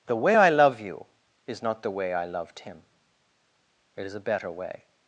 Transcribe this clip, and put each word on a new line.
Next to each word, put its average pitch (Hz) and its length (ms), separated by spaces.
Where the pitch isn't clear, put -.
The 123 80
way 165 220
I 196 140
love 143 320
you 95 240
is 117 160
not 110 200
the 107 80
way 95 220
I 87 120
loved 87 360
him, 82 220
it 101 80
is 98 100
a 104 60
better 101 300
way. 87 340